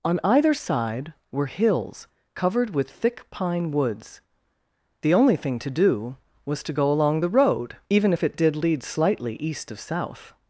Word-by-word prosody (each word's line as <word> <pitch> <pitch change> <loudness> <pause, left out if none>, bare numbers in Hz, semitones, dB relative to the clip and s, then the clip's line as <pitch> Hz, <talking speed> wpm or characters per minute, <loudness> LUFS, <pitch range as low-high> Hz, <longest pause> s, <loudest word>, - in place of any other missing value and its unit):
On 170 +1 +1
either 290 +9 +5
side 130 - -3 0.2
were 140 +1 -1
hills 210 - -1 0.3
covered 215 +4 0
with 135 -2 -1
thick 235 - -3
pine 175 -3 -3
woods. 120 -7 -3 0.8
The 155 - +3
only 250 +5 +6
thing 130 -5 -4
to 140 - -6
do 130 - +1 0.3
was 145 0 -4
to 155 - -6
go 145 -1 +1
along 150 +1 +2
the 175 +2 0
road, 240 - +2
even 205 -1 +4
if 170 - -1
it 155 - -1
did 160 -2 +2
lead 155 -4 0
slightly 155 - -1
east 155 -1 -6
of - - -12
south. - - -7
160 Hz, 170 wpm, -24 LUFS, 140-195 Hz, 0.8 s, only